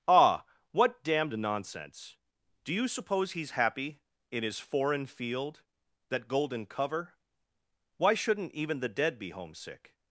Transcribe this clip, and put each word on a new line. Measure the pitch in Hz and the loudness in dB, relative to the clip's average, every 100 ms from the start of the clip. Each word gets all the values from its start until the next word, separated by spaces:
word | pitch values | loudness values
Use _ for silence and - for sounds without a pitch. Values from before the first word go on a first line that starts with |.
| - | 8
"Ah, | 180 127 80 - _ _ | 8 8 6 -6 _ _
what | 165 247 247 | 2 2 2
damned | 160 156 156 110 | -2 0 0 -2
nonsense! | 107 104 98 87 71 - - - _ _ _ _ | -2 -2 -4 -12 -14 -18 -20 -20 _ _ _ _
Do | - | -6
you | 185 247 | -4 -2
suppose | - - 196 190 | -6 -2 -2 -2
he's | 165 147 | -6 -6
happy, | - 117 131 139 147 _ _ _ | 2 0 0 -10 -12 _ _ _
in | 120 | -4
his | 110 101 | -4 -6
foreign | - 143 139 143 | -4 -2 0 -2
field, | 135 - 120 127 143 160 _ _ _ _ _ | -6 -8 -6 -4 -6 -12 _ _ _ _ _
that | 131 113 | -6 -2
golden | 135 147 123 | -2 0 -4
cover? | 104 - 139 160 175 _ _ _ _ _ _ _ _ _ | -8 -6 -4 -4 -8 _ _ _ _ _ _ _ _ _
Why | 185 | 2
shouldn't | 220 - 208 180 | 2 0 0 -2
even | 151 151 147 | -6 -4 -2
the | 123 | -2
dead | 104 156 123 | 0 -2 -2
be | 95 | -10
homesick? | 87 85 78 - 67 - _ _ | -10 -12 -12 -14 -16 -20 _ _